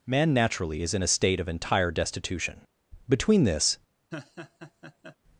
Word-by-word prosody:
Man 145 +5 +2
naturally 95 - 0
is 85 +3 -3
in 95 - -2
a - - -3
state 95 +2 +3
of 95 - -6
entire 85 +2 -1
destitution. - - -5 0.5
Between 195 - +4
this 85 - +2
95 Hz, 120 wpm, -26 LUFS, 85-130 Hz, 0.5 s, Between